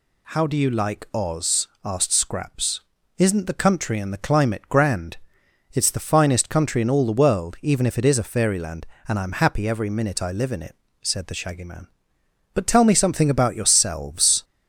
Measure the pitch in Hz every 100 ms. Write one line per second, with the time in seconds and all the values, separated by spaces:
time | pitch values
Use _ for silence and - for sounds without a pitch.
0 | _ _ - 156 160 147 139 113 104 101
1 | - 110 90 82 - - - _ 107 92
2 | - - - 92 - - - - _ _
3 | _ - 185 208 185 - 196 185 - 110
4 | 98 98 - 151 135 101 _ 135 147 101
5 | 82 - - _ _ _ _ 127 - -
6 | - 156 151 123 - 156 156 127 113 143
7 | 120 110 147 101 85 - 151 139 123 120
8 | 127 127 98 123 113 95 80 82 - -
9 | - 104 92 90 160 - 104 110 104 107
10 | 107 - 90 95 127 104 80 - _ _
11 | - 101 87 90 92 90 87 82 87 _
12 | _ _ _ _ _ - 185 233 226 196
13 | 185 - 151 131 120 104 98 - 101 73
14 | 71 80 - - - _